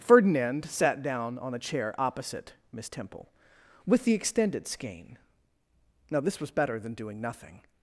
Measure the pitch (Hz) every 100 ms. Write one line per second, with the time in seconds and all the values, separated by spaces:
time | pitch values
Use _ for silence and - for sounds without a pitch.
0 | - 247 196 147 120 143 151 - 156 139
1 | 139 127 117 123 131 123 - 147 107 -
2 | 131 127 - - - - _ 113 - -
3 | 107 - - _ _ - - - - 247
4 | 247 220 - - 214 117 - - 117 85
5 | - 123 _ _ _ _ _ _ _ _
6 | _ 151 156 - 147 - 139 113 113 117
7 | 107 104 117 - 78 87 _ _